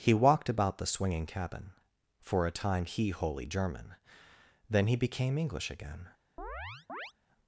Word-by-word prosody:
He 115 Hz, -, +8 dB
walked 135 Hz, +5 st, +7 dB
about 100 Hz, -5 st, +1 dB
the -, -, -4 dB
swinging 85 Hz, -5 st, 0 dB
cabin, 95 Hz, +3 st, -8 dB, 0.5 s
for 90 Hz, -2 st, +1 dB
a -, -, 0 dB
time 90 Hz, 0 st, -1 dB
he 105 Hz, +4 st, -1 dB
wholly 80 Hz, -5 st, -3 dB
German. 95 Hz, -2 st, -4 dB, 0.7 s
Then 100 Hz, -2 st, +5 dB
he 120 Hz, +3 st, +4 dB
became 130 Hz, +2 st, 0 dB
English 160 Hz, -1 st, -2 dB
again. 90 Hz, +5 st, -12 dB
95 Hz, 135 wpm, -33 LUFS, 90-120 Hz, 0.7 s, He